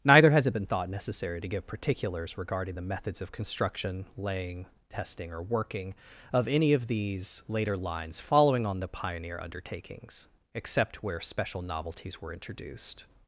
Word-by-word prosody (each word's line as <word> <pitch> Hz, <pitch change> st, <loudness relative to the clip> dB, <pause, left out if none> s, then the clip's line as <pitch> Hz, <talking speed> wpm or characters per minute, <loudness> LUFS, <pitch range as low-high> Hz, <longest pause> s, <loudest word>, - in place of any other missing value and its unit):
Neither 155 Hz, +3 st, +12 dB
has 150 Hz, -3 st, +7 dB
it 130 Hz, -, +3 dB
been 105 Hz, -3 st, -2 dB
thought 90 Hz, -2 st, -1 dB
necessary 90 Hz, -3 st, +1 dB
to -, -, -6 dB
give -, -, -5 dB
particulars 85 Hz, 0 st, -2 dB
regarding 95 Hz, 0 st, -4 dB
the 90 Hz, -, -8 dB
methods 95 Hz, 0 st, -4 dB
of -, -, -9 dB
construction, 95 Hz, 0 st, -3 dB
laying, 95 Hz, -2 st, -5 dB, 0.2 s
testing 85 Hz, -1 st, -5 dB
or 80 Hz, 0 st, -8 dB
working 95 Hz, -2 st, -3 dB, 0.4 s
of 125 Hz, -3 st, +4 dB
any 150 Hz, +1 st, +5 dB
of 125 Hz, -5 st, +3 dB
these 100 Hz, -4 st, 0 dB
later 110 Hz, -2 st, 0 dB
lines 85 Hz, -3 st, -4 dB
following 145 Hz, -5 st, +6 dB
on 95 Hz, -2 st, -2 dB
the 95 Hz, -, -4 dB
pioneer 85 Hz, -2 st, -6 dB
undertakings, 90 Hz, +1 st, -8 dB, 0.3 s
except -, -, +2 dB
where -, -, -4 dB
special 95 Hz, -, -2 dB
novelties 80 Hz, -1 st, -7 dB
were -, -, -8 dB
introduced. -, -, -6 dB
95 Hz, 160 wpm, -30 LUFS, 90-110 Hz, 0.4 s, Neither